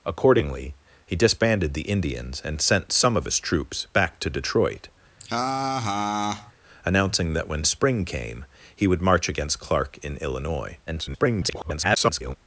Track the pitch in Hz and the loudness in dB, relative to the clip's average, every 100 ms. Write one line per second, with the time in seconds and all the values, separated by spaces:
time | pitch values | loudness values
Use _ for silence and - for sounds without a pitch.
0 | - - 135 120 73 65 67 - _ - | -4 4 6 6 4 -4 -8 -12 _ -20
1 | _ 87 113 - 113 107 80 71 - 101 | _ 2 4 4 2 2 0 -2 -2 0
2 | 78 60 60 64 - 76 - 98 - - | 0 -4 -8 -8 -6 -2 2 2 2 2
3 | 123 107 - - - 82 65 - - 104 | 2 2 0 -4 0 -2 -2 -10 0 2
4 | 92 - - 64 - 117 - - - _ | 0 -2 -4 -4 0 2 2 -2 -16 _
5 | _ _ - 117 127 135 135 135 110 101 | _ _ -6 -2 -2 -2 -2 -2 -2 0
6 | 104 104 104 101 - _ - - - 95 | 0 0 -2 -4 -10 _ -20 -8 0 2
7 | 98 - 85 78 - 76 76 - 139 120 | 2 0 0 -2 -2 -2 -2 0 0 2
8 | 87 67 58 58 - - - - 101 90 | -2 -6 -8 -10 -14 -20 -20 0 2 4
9 | 92 90 - 73 76 - - 78 76 - | 4 4 2 -2 -4 -4 0 0 0 -6
10 | 73 71 76 64 76 76 50 - - 80 | -10 -6 -6 -4 -4 -4 -6 -12 -8 -6
11 | - 67 127 107 - - - 76 98 110 | -6 -8 -4 -2 -4 -6 -8 -4 0 2
12 | - - 67 67 | 0 -2 -8 -10